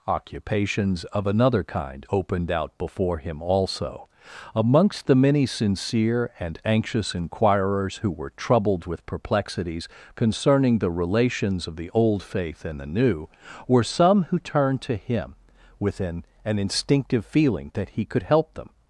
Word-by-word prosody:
Occupations 100 Hz, -3 st, -2 dB
of 105 Hz, 0 st, -4 dB
another 110 Hz, 0 st, +4 dB
kind 70 Hz, -5 st, -8 dB
opened 95 Hz, -3 st, -2 dB
out -, -, -3 dB
before 90 Hz, -3 st, -3 dB
him 80 Hz, -1 st, -9 dB
also. 95 Hz, +1 st, -2 dB, 0.5 s
Amongst 140 Hz, -, +4 dB
the 140 Hz, -, +7 dB
many 140 Hz, +2 st, +5 dB
sincere 115 Hz, +2 st, 0 dB
and 85 Hz, -3 st, -7 dB
anxious 110 Hz, -1 st, 0 dB
inquirers 100 Hz, +2 st, +1 dB
who 105 Hz, -, -2 dB
were 75 Hz, -5 st, -9 dB
troubled 95 Hz, -4 st, +1 dB
with 85 Hz, -2 st, -8 dB
perplexities 85 Hz, -1 st, -4 dB, 0.3 s
concerning 125 Hz, +1 st, +3 dB
the -, -, +1 dB
relations 95 Hz, +1 st, 0 dB
of 85 Hz, -, -10 dB
the 85 Hz, +1 st, -10 dB
old 110 Hz, -3 st, +2 dB
faith 85 Hz, -2 st, -6 dB
and 80 Hz, -4 st, -8 dB
the 70 Hz, -, -11 dB
new, 90 Hz, -, 0 dB, 0.4 s
were 125 Hz, -2 st, +5 dB
some 180 Hz, -, +5 dB
who 175 Hz, +3 st, -1 dB
turned 140 Hz, -4 st, 0 dB
to 130 Hz, -, -3 dB
him, 115 Hz, +3 st, -5 dB, 0.4 s
with 100 Hz, 0 st, -2 dB
an 85 Hz, -3 st, -5 dB, 0.2 s
an 105 Hz, -2 st, -1 dB
instinctive 125 Hz, +2 st, +1 dB
feeling 130 Hz, -, +1 dB
that -, -, -5 dB
he -, -, -4 dB
could -, -, -2 dB
help 155 Hz, +1 st, +2 dB
them. -, -, -14 dB
100 Hz, 150 wpm, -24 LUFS, 90-125 Hz, 0.5 s, the